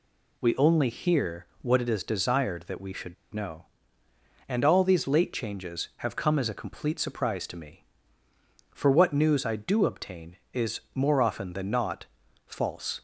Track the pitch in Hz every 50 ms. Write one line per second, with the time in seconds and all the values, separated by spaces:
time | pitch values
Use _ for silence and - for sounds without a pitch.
0 | _ _ _ _ _ _ _ _ - 120 117 - 143 160 170 160 143 120 - -
1 | - 180 175 147 101 85 85 85 - _ _ _ - 120 123 123 123 120 113 98
2 | - - 113 98 - 123 123 139 131 104 87 85 85 - 95 - 98 95 92 -
3 | - 87 85 _ _ _ - 107 104 90 80 82 - _ _ _ _ _ _ _
4 | _ _ _ _ _ _ _ _ _ - 127 120 127 147 175 190 185 180 190 156
5 | - 139 139 156 - - - - - 107 101 95 92 87 85 82 - - _ -
6 | - 120 - - - 151 156 147 123 107 101 - - 101 - - - 151 156 -
7 | - 143 - - 135 117 101 92 - - - 87 78 76 85 - _ _ _ _
8 | _ _ _ _ _ _ _ _ _ _ _ _ _ _ _ - - 143 135 151
9 | 139 - 151 143 156 156 151 131 - 117 110 107 104 - 202 226 196 127 98 -
10 | - - 92 85 82 85 90 _ _ _ - 127 117 107 - - _ _ _ 131
11 | 135 147 151 135 123 110 - - 101 92 87 98 95 98 117 123 110 92 87 -
12 | - _ _ _ _ _ _ _ _ _ - - 127 95 80 - - - - -